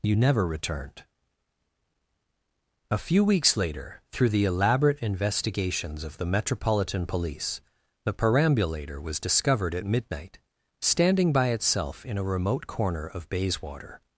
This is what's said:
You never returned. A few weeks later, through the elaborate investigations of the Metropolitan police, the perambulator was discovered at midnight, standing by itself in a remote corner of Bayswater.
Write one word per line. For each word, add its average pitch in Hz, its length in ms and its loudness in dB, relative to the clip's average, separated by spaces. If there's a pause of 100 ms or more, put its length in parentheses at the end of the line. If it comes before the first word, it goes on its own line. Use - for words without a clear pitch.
You 107 120 4
never 117 340 2
returned. 76 560 -6 (1900)
A 107 80 2
few 190 280 4
weeks 196 320 2
later, 78 440 -4 (120)
through 123 160 4
the 101 160 4
elaborate 120 540 2
investigations 95 1040 -4
of 78 120 -10
the 90 80 -4
Metropolitan 101 800 0
police, 85 540 -4 (460)
the 104 80 -2
perambulator 95 880 2
was 80 180 -6
discovered 95 560 0
at 92 100 -4
midnight, 98 540 -4 (420)
standing 180 520 2
by 131 160 2
itself 101 580 -2
in 113 100 -4
a 101 60 -2
remote 98 460 0
corner 85 400 -2
of 87 200 -8
Bayswater. 87 720 -4 (160)